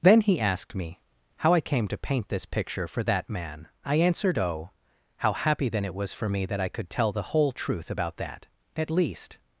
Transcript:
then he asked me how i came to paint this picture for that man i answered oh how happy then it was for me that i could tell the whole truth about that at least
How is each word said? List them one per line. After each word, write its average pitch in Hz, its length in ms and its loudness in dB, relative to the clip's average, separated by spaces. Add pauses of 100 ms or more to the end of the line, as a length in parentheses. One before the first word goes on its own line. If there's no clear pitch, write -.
then 214 200 8
he 190 180 2
asked 98 340 0
me 85 260 -6 (380)
how 165 160 4
i 170 80 4
came 120 260 0
to 101 100 -4
paint 135 320 -2
this 98 160 -2
picture 92 420 -2
for 113 160 -4
that 98 260 0
man 78 380 -8 (180)
i 143 100 0
answered 170 440 2
oh 85 320 -2 (460)
how 107 160 2
happy 151 360 0
then 101 160 0
it 90 80 -4
was 101 180 -4
for - 160 -4
me 98 200 0
that 98 140 -2
i 95 80 -2
could 98 200 -8
tell 113 220 0
the 101 180 -4
whole 151 220 2
truth 95 400 -4
about 87 260 -4
that - 300 -8 (280)
at 160 140 -4
least 160 480 -2 (240)